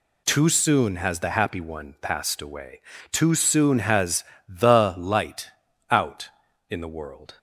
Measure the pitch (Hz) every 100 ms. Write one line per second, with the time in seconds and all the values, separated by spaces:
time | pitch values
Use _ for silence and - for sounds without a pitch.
0 | _ _ - 139 160 - - 143 113 90
1 | 95 85 87 110 104 95 82 78 73 73
2 | - 82 - - 73 73 67 64 - -
3 | - - 160 160 - 156 143 127 98 107
4 | 90 87 - - - 90 120 117 104 90
5 | 90 104 82 - - _ _ _ _ 117
6 | 82 - - _ _ _ _ 92 82 80
7 | 71 67 78 -